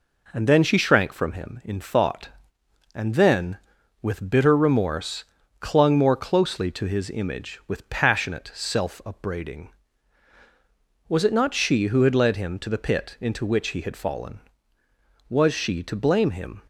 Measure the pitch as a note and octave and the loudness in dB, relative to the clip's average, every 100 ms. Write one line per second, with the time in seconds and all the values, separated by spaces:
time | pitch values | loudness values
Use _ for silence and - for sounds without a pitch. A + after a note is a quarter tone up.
0 | _ _ - - A2 D3+ D#3 F#3+ - A#2 | _ _ -10 -2 6 6 6 2 4 4
1 | F#2 - E2 E2+ - A#2+ - G2 - B2 | 4 -2 -4 -4 -12 -14 -8 -8 0 2
2 | G2+ - - - _ _ _ _ _ - | 2 -2 -14 -20 _ _ _ _ _ -6
3 | A2 A#2+ G3 G#2 F2+ F#2 _ _ _ _ | -4 4 4 4 -2 -10 _ _ _ _
4 | G#2+ G2 F#2+ C3 C#3 D3 D3+ B2+ F#2 D#2+ | -6 -6 0 2 4 4 4 2 0 -4
5 | - - - _ _ _ - D#3 D3 C#3+ | -8 -12 -16 _ _ _ 0 4 6 6
6 | C3+ C3 - F3+ F3+ - F#2 - F#2+ G2+ | 4 2 2 2 2 -2 -4 -2 -4 -4
7 | F#2 - F#2+ B1 - - - G2+ _ - | -4 -6 -6 -6 -10 -18 -10 -10 _ 0
8 | C#3 A2 - F2 - - - A2+ F2+ - | 2 2 -4 -10 -12 -12 -4 -2 -4 -8
9 | - - G2+ F2 D#2 C#2 E2 _ _ _ | -16 -10 -8 -6 -8 -12 -18 _ _ _
10 | _ _ _ _ - _ _ _ _ _ | _ _ _ _ -20 _ _ _ _ _
11 | _ D#3+ G#3 A3 C4+ - - B2 G2+ B2+ | _ 0 2 2 0 -2 0 2 2 4
12 | C3 B2+ A#2+ G2+ F2+ F#2 A2+ G#2+ - F2+ | 4 4 2 0 -6 -6 -6 -6 -2 -2
13 | - - A#2+ G#2+ G#2 A2 - F#2 G2 - | -4 -8 -6 -4 -2 -2 -2 -6 -8 -6
14 | - C2 - - _ _ _ _ _ _ | -6 -6 -10 -16 _ _ _ _ _ _
15 | _ _ _ B2+ D#3 - - F2 F2 G#2 | _ _ _ 0 0 0 -4 -4 -6 -2
16 | C#3 G3 F#3 F2+ C#2 G2 | 0 2 0 -4 -12 -14